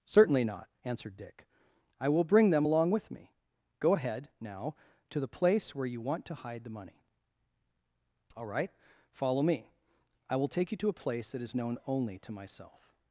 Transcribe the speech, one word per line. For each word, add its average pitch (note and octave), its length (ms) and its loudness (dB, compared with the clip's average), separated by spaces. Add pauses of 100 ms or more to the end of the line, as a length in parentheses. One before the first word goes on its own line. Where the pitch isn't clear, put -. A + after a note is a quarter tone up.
"Certainly D3+ 400 6
not," G2 240 -10 (140)
answered A2 340 -8
Dick; G2 300 -18 (520)
"I C3+ 100 0
will D#3+ 140 4
bring G#3 260 6
them D3+ 160 4
along D#3+ 280 4
with G#3+ 200 -2
me. - 220 -16 (460)
Go F3 160 4
ahead, B2+ 340 -4 (120)
now, G#2+ 340 -8 (340)
to D3 120 -4
the C3+ 60 -4
place - 480 0
where C3+ 120 -4
you A#2+ 140 -6
want C3+ 260 -4
to D3+ 80 -8
hide A#2+ 300 -10
the A2+ 60 -10
money." G2+ 320 -14 (1300)
"All A2+ 100 -10
right, B2+ 240 -2 (400)
follow C3 320 0
me. D3+ 280 0 (580)
I C3 80 0
will C3+ 120 0
take F3+ 220 -2
you G#3 80 -6
to G#3+ 100 0
a - 40 0
place A#2+ 400 -6
that B2+ 80 -6
is A#2+ 140 -8
known A#2+ 320 -2
only B2 320 -2
to - 140 -14
myself." - 600 -16 (180)